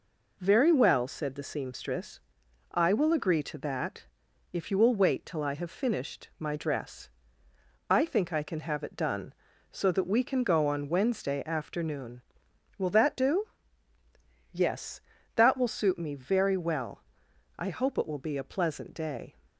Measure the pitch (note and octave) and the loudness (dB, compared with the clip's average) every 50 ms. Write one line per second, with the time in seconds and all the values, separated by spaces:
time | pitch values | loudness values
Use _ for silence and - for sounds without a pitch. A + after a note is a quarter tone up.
0 | _ _ _ _ _ _ _ _ F#3 F#3 G3+ A3 C#4 E4+ E4+ B3+ B3 F#3 D3 B2+ | _ _ _ _ _ _ _ _ 2 4 4 6 6 4 6 6 6 6 6 4
1 | B2 C#3 - - D#3 C3+ C3+ - C#3 - - D3+ C3+ B2+ B2+ - - - B2+ D#3 | 2 -2 -6 -6 -6 -4 -4 -6 -10 -6 -6 -6 -6 -6 -8 -8 -4 -4 -4 -4
2 | G3 - - - _ _ _ _ _ _ _ _ _ _ - F3 E3+ F3 G3+ A3+ | -4 -8 -18 -20 _ _ _ _ _ _ _ _ _ _ 0 0 2 2 4 2
3 | D4+ D#4 E4 D4 - F#3+ E3+ D#3 C#3+ - - C3+ - D3 C3+ B2+ C#3+ F#3+ _ - | 2 2 2 2 2 2 0 0 0 -4 -10 -6 -6 -4 -2 -2 -4 -4 _ -12
4 | - - _ _ _ _ _ _ _ _ - E3+ - - G3+ F#3+ A3 B3 A#3+ F#3+ | -20 -20 _ _ _ _ _ _ _ _ -6 -6 -4 -2 2 4 4 4 4 4
5 | G3 E3 C3+ - _ - - D#3 D3+ C#3+ C#3+ C#3 F3 E3+ - - - B3+ F#3+ B2+ | 4 4 2 0 _ -6 -6 -2 -2 -2 -2 -4 -6 -8 -6 -4 -2 0 0 0
6 | C#3 - - - - - _ _ D#3 D3+ D3+ D3 - D#3 C3+ A2 - - - - | -2 -6 -12 -16 -18 -20 _ _ -4 -4 -4 -2 -2 -2 -2 -2 -2 -8 -16 -20
7 | - - _ _ _ _ _ _ _ - _ _ _ _ _ _ _ _ F#3 G#3+ | -20 -20 _ _ _ _ _ _ _ -20 _ _ _ _ _ _ _ _ 4 4
8 | D#4+ E4 - G#3 F3+ - F3 D3+ D3+ - E3+ D3+ C3 E3 D3+ D3 D3+ - - - | 4 2 0 -2 0 0 -2 -4 -4 -4 -8 -6 -4 -4 -4 -4 -4 -8 -4 -2
9 | E3+ C#3 G#2+ G2+ F2+ - - _ _ _ _ _ _ _ - - - F#3+ F3 F#3+ | -2 0 0 -2 -4 -8 -14 _ _ _ _ _ _ _ -8 0 0 2 2 2
10 | - - G3+ B3 B3 - C4+ C4 B3 - E3+ D#3+ D3+ D3 D3 C#3+ C#3+ C#3 D#3+ F#3 | 0 2 0 0 0 0 -2 -2 2 2 2 2 4 2 0 -2 -2 0 0 2
11 | G#3+ A#3+ A3+ - - D3 C#3 C#3+ - - E3 D#3 D3 - - F3 E3 D#3 D3 C#3 | 2 0 0 -2 -4 -4 -4 -4 -4 -4 -4 -4 -4 -4 -6 -4 -4 -4 -4 -6
12 | C3 A#2 B2 B2 _ _ _ _ _ _ _ _ _ _ _ - F#3+ F3+ F3 G#3+ | -8 -10 -12 -14 _ _ _ _ _ _ _ _ _ _ _ -4 -4 2 4 4
13 | A#3+ C#4+ - - B3+ C4+ D4+ F#4+ A4 _ _ _ _ _ _ _ _ _ _ _ | 4 4 2 2 0 2 2 0 -2 _ _ _ _ _ _ _ _ _ _ _
14 | _ _ _ _ _ _ _ _ _ _ - E3+ F3+ C#3 A2+ - - - - - | _ _ _ _ _ _ _ _ _ _ -2 0 0 0 0 -4 -10 -14 -16 -16
15 | _ _ _ _ _ _ _ - A3+ B3 - B3+ B3+ A#3 - - - G3 - - | _ _ _ _ _ _ _ 4 6 6 6 2 -2 -2 -2 0 2 2 2 2
16 | E3+ D3+ C#3+ C3+ B2+ - F#3+ F#3+ G3 G3 G3 F#3 D#3+ E3+ D#3+ C#3 B2 G2+ G2+ - | -4 -6 -6 -8 -2 0 2 2 4 2 0 0 0 0 0 0 -2 -4 -8 -14
17 | _ _ _ _ _ _ _ _ _ _ _ - F3 G3 - - B3 C#4 C4+ - | _ _ _ _ _ _ _ _ _ _ _ -8 -6 -6 -4 -2 -2 0 0 0
18 | - - D3+ C#3 - D#3 D3 C#3 C3+ _ - - F3+ E3 D3+ - B2 - - - | -2 -2 -4 -6 -4 -4 -4 -4 -6 _ -2 0 0 0 0 -4 -12 -10 -6 -6
19 | D#3+ D#3 C#3 A#2 - - _ _ _ _ _ | -4 -4 -4 -6 -8 -12 _ _ _ _ _